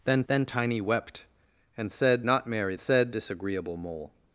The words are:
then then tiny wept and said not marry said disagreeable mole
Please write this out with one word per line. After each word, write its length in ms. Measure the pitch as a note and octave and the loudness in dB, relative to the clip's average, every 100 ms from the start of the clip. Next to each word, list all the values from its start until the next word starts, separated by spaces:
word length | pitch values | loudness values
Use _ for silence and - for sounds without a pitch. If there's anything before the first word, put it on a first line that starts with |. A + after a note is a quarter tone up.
then 200 | - C3 B2+ | 2 2 2
then 200 | C3+ | 0
tiny 360 | C3 B2 A#2+ A#2 | 2 0 0 -2
wept 440 | G2+ A2 - - - _ _ _ _ - | 0 0 -2 -18 -20 _ _ _ _ -8
and 140 | G#2+ | -8
said 380 | - C3 B2 | 2 4 4
not 240 | A#2+ C3 A#2+ | 2 0 0
marry 280 | A2 G2 F#2 | -2 -2 -4
said 380 | - B2+ B2 | 2 4 4
disagreeable 680 | A2+ - F2+ G2 F#2+ F2 E2+ | -2 -6 -6 -4 -4 -4 -8
mole 380 | F2 D#2+ D2+ _ _ | -8 -8 -12 _ _